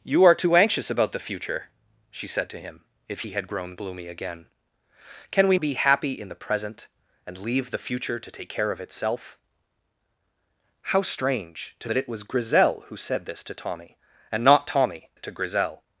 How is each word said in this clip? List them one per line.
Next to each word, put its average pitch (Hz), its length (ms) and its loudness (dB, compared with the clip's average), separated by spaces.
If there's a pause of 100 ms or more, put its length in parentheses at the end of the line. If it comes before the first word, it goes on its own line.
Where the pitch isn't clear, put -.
"You 147 200 4
are 175 100 10
too 170 220 2
anxious 175 340 4
about 113 220 2
the 95 80 -6
future," 85 460 -6 (440)
she - 180 -12
said 95 220 -4
to 92 100 -12
him, 82 240 -14 (240)
if 101 140 -8
he 107 120 -8
had 95 180 -6
grown 92 260 -6
gloomy 92 320 -8
again. 85 400 -10 (840)
"Can 196 180 4
we 185 100 4
be 147 300 0
happy 139 240 2
in 104 160 -8
the 87 60 -8
present, 107 540 -4 (380)
and 90 120 -10
leave 117 320 -2
the 107 80 -4
future 123 420 -4
to 110 100 -14
take - 200 -14
care 107 220 0
of 90 80 -4
itself?" - 580 -4 (1500)
How 196 80 6
strange 120 760 -4
to - 100 -10
that 113 120 0
it 135 100 -2
was 110 160 -6
Grizel 123 640 2
who 110 80 -10
said - 300 -4
this - 180 -10
to 98 100 -8
Tommy, 85 440 -10 (340)
and 110 120 -2
not 139 220 8
Tommy 101 480 0
it - 100 -20
to 107 80 -8
Grizel! 92 520 -2 (160)